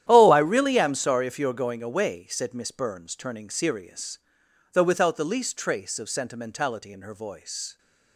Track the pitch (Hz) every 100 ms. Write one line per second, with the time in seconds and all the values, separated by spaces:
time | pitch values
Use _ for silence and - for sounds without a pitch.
0 | - 233 208 147 151 240 277 247 156 135
1 | 147 127 127 131 139 123 123 117 117 147
2 | 196 90 90 - 123 120 110 - 123 92
3 | 85 - 131 110 104 - 165 110 87 -
4 | - - _ _ _ _ _ 180 175 175
5 | 175 - 151 254 233 - - 120 95 -
6 | 107 - 123 120 113 107 143 110 98 98
7 | 98 104 110 82 - - - - _ _
8 | _